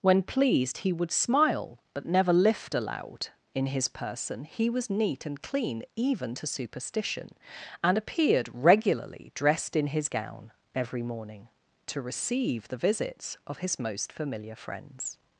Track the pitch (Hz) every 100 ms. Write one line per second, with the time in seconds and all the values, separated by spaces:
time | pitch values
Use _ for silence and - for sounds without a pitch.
0 | 190 190 185 262 277 156 127 - 190 170
1 | 170 - - 262 302 123 101 - _ 139
2 | 139 185 180 175 202 220 - 131 110 113
3 | - - - _ _ 135 135 135 123 -
4 | 117 113 - 110 151 - 226 247 240 202
5 | 214 135 151 143 - 277 208 113 - -
6 | 262 214 123 123 147 - 117 135 - -
7 | - - - - - - - - 175 196
8 | - - 302 143 117 120 147 214 220 127
9 | 110 - - - 147 160 - 156 147 151
10 | 143 117 107 107 107 _ _ 131 123 123
11 | 120 117 107 107 101 _ _ _ - 147
12 | 123 - - 254 226 117 - 120 180 220
13 | 101 - - - - - 180 - 117 101
14 | - - 147 113 107 110 - 101 98 131
15 | - - _